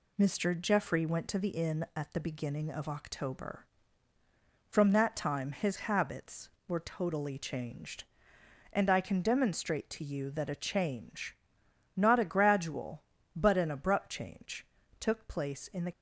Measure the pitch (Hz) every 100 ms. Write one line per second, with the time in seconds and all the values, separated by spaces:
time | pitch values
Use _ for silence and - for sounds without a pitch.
0 | _ - 196 - 175 175 175 208 - 165
1 | 160 165 - 196 190 - 165 156 - -
2 | 147 165 160 156 147 147 151 151 151 147
3 | - - 135 131 - - - _ _ _
4 | _ _ _ _ _ _ _ - 208 208
5 | 226 - 160 143 135 139 208 - - 196
6 | 156 131 - - - _ - 170 - -
7 | 175 156 143 135 - 131 120 - - -
8 | - _ _ - - - - - 196 190
9 | 185 190 180 254 240 160 - 151 - -
10 | 147 139 139 151 143 147 - 202 170 123
11 | 62 - - - _ _ _ _ _ -
12 | 214 240 185 190 208 208 165 139 - 156
13 | _ _ _ 165 202 185 165 139 185 196
14 | - - 92 - - - - _ _ _
15 | - 220 - - 143 139 - 180 175 -